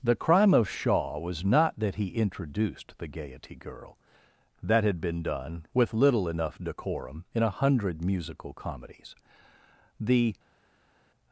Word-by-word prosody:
The 120 -1 +4
crime 185 - +6
of 110 - +5
Shaw 75 - -1
was 85 +2 -6
not 155 +11 +4
that 105 -3 -2
he 100 -4 -4
introduced 100 - -3
the - - -8
Gaiety 75 -5 -11
Girl; - - -15 0.7
that 110 0 +4
had 100 -5 +1
been 85 0 -3
done, 80 +1 -6
with 120 -2 +3
little 115 -5 +4
enough 80 -1 -3
decorum, 75 +7 -7
in 115 - +2
a 110 - +2
hundred 100 - +1
musical 85 -3 -4
comedies. - - -11 0.9
The 120 0 +3
100 Hz, 140 wpm, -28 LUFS, 85-115 Hz, 0.9 s, crime